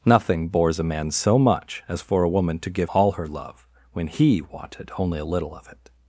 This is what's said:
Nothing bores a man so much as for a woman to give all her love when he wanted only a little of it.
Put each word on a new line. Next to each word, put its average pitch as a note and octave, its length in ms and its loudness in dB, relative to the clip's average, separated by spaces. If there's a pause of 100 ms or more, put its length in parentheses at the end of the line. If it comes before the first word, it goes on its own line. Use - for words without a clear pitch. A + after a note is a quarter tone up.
Nothing F2+ 420 4
bores E2 320 2
a D#2+ 40 -2
man D#2 280 -4
so G#2 260 2
much - 500 2
as F2 140 -6
for F#2 220 0
a F2 60 2
woman E2+ 300 0
to F2+ 120 -8
give F2+ 220 -4
all G2 200 4
her D#2+ 140 -8
love - 400 -14 (240)
when - 160 -6
he B2+ 340 2
wanted - 560 -16
only F2 220 -2
a D2+ 60 -6
little D#2+ 280 -4
of - 140 -20
it. - 240 -20 (180)